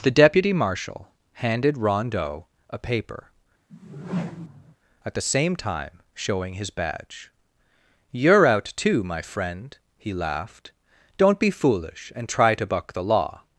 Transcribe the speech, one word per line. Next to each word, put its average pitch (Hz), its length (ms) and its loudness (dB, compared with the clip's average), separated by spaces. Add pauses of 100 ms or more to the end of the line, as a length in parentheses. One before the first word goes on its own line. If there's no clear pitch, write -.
The 131 80 2
deputy 180 400 6
marshal 110 600 -4 (220)
handed 123 420 0
Rondeau 101 720 -2 (240)
a - 80 -10
paper, - 540 -8 (1800)
at - 80 -10
the 101 80 -4
same 170 340 0
time 76 440 -8 (120)
showing 92 420 -6
his 98 140 -8
badge. - 640 -10 (800)
"You're 160 340 6
out, 107 320 4
too, 175 260 0
my 85 200 -8
friend," 92 520 -8 (220)
he 104 160 -8
laughed. 82 580 -8 (460)
"Don't 196 220 4
be 214 100 2
foolish 101 680 -2
and 117 140 -8
try 113 260 4
to 104 120 -4
buck 92 260 -4
the 90 100 -6
law. 95 420 0 (140)